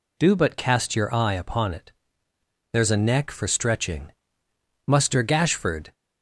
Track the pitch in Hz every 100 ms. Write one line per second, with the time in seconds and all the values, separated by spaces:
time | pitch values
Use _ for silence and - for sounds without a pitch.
0 | _ _ 165 196 147 - - 120 - 110
1 | 104 117 110 95 - 117 107 82 - _
2 | _ _ _ _ _ _ _ 120 107 104
3 | 110 131 143 - 101 - 120 110 - 76
4 | 73 _ _ _ _ _ _ _ - 143
5 | - 135 117 151 165 - 92 80 78 _
6 | _ _